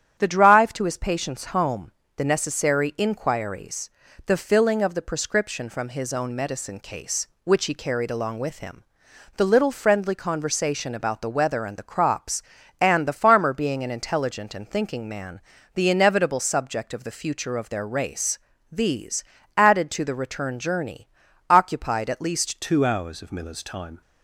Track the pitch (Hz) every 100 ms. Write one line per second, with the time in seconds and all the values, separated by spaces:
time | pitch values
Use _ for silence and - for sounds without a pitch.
0 | _ _ 196 180 202 208 226 - 185 -
1 | - 170 - 131 - 185 160 113 - _
2 | _ - 143 151 156 - 151 143 147 -
3 | 214 214 - 120 104 95 - - - _
4 | _ - - 185 - 214 226 220 196 170
5 | - 160 - 214 208 - 120 - 123 131
6 | 127 127 123 123 139 131 - 98 - 90
7 | - - - _ - 190 - 143 151 120
8 | 120 117 110 113 143 - 92 - _ _
9 | _ - - - 190 233 285 - 214 208
10 | 190 190 180 160 147 - 151 143 135 117
11 | 113 107 117 131 151 131 107 101 - -
12 | 160 107 - - _ - - _ 185 175
13 | 147 143 220 220 151 135 147 135 127 117
14 | - 160 131 - 104 98 104 202 214 123
15 | 110 104 95 90 _ - _ - 180 185
16 | 196 196 170 135 - 147 131 113 - 117
17 | 123 - 160 143 127 123 110 107 104 131
18 | 101 - - - _ _ _ 165 226 123
19 | - - - _ _ - 208 202 156 -
20 | 139 131 131 - 139 123 151 180 131 -
21 | - _ _ _ _ 175 233 - - 113
22 | 110 123 165 170 - - - 156 131 107
23 | 85 80 - 90 82 80 - 98 85 82
24 | _ _